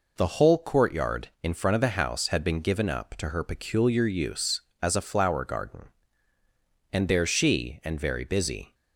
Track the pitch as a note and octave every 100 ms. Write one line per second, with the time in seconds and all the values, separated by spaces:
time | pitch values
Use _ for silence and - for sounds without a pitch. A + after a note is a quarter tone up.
0 | _ - F2 - D#3 E3 - C#3 A#2+ D#2
1 | A#1+ A#1+ - _ E2+ E2+ G2 A2 B2 G2
2 | C2 A#1 - E2+ D#2 D#2+ D#2+ G2 G#2 C2
3 | - - D#2 E2 - - - A2 B2 A#2
4 | A#2 F#2 B1+ - - - _ _ F2 F#2+
5 | - G#2 F#2+ D2+ - A1 G1+ G1+ - _
6 | _ _ _ _ _ _ _ _ _ F#2+
7 | F#2+ F2+ E2+ - D#3+ D#2+ A#1+ D2 E2 D#2+
8 | D2+ B1 B1+ G2 D#2 G#1+ - _ _